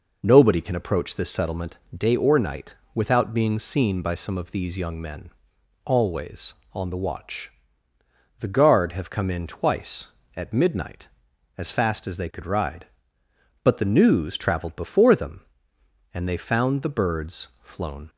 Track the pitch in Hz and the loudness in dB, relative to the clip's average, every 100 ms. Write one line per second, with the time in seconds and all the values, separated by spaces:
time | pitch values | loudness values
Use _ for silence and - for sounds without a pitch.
0 | _ _ 104 131 113 87 - 87 - 95 | _ _ 8 10 10 4 -2 -6 -2 -2
1 | 82 - 92 - 82 82 85 - _ 90 | -2 -6 -4 -2 -4 -4 -6 -10 _ -4
2 | 110 120 135 147 85 67 - - _ 113 | 0 2 2 2 0 -6 -14 -20 _ -4
3 | 104 123 113 113 110 107 - 147 117 92 | 2 2 2 0 0 0 -2 0 0 0
4 | 85 85 - 92 87 98 90 92 85 82 | -2 -4 -2 -4 -4 -4 -4 -4 -6 -6
5 | 80 76 - _ _ _ _ _ - 127 | -10 -10 -16 _ _ _ _ _ 0 2
6 | 107 80 76 - - - _ 98 92 90 | 2 -2 -8 -12 -14 -14 _ -6 -6 -4
7 | 95 - - - - _ _ _ _ _ | -4 -6 -10 -14 -14 _ _ _ _ _
8 | _ _ _ _ 104 113 151 113 85 87 | _ _ _ _ -4 4 6 6 4 -4
9 | 90 - 95 87 85 - 156 104 - - | -6 -4 -2 -2 -6 -2 -2 -2 -6 -10
10 | - _ _ - 87 110 180 120 73 - | -12 _ _ -12 -4 0 0 0 -6 -12
11 | - _ _ _ _ - 87 - 113 107 | -20 _ _ _ _ -10 -4 0 0 0
12 | - 85 87 - 85 101 78 82 - _ | -6 -6 -6 -8 -4 -2 -2 -6 -20 _
13 | _ _ _ _ _ _ - 110 101 120 | _ _ _ _ _ _ -2 0 0 4
14 | 233 113 78 - - 85 85 - 85 - | 6 4 -2 -6 -4 -4 -6 -10 -2 4
15 | 247 202 73 78 _ _ _ _ _ _ | 6 4 0 -10 _ _ _ _ _ _
16 | _ 90 90 87 - 117 127 139 151 139 | _ -6 -4 -4 -2 0 0 -2 -4 -2
17 | 92 80 80 - - _ - - 82 71 | -2 -2 -6 -10 -14 _ -20 -8 -8 -8
18 | 76 | -14